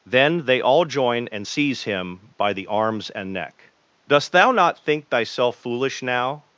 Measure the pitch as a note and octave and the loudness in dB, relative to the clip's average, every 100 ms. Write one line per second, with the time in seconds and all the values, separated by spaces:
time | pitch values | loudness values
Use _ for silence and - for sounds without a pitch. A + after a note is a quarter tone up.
0 | G2 B2 C#3+ F3 B2+ B2+ A#2+ D3 E3+ C3+ | 2 2 4 2 0 2 4 2 2 0
1 | B2 A#2+ A#2+ G#2 G2+ - D3 A#2+ A#2 F#2+ | 0 0 -4 -10 -8 -2 -2 -2 -4 -4
2 | F2+ F#2 G2+ _ G2+ G2 F#2+ G#2 A2 A2 | -6 -12 -20 _ -2 -2 -4 0 0 -2
3 | - - F#2+ F#2+ D2+ _ _ _ _ _ | -8 -10 -8 -8 -10 _ _ _ _ _
4 | - C#3+ - F3 A3 A#3 E3+ - - D3+ | 0 0 4 4 6 6 2 0 -2 -4
5 | - B2 A2 - B2 - B2 A#2+ C3+ - | -2 -2 -2 0 -2 -2 -6 -2 -4 -4
6 | B2+ B2 B2+ D3+ _ | -4 -2 -2 -6 _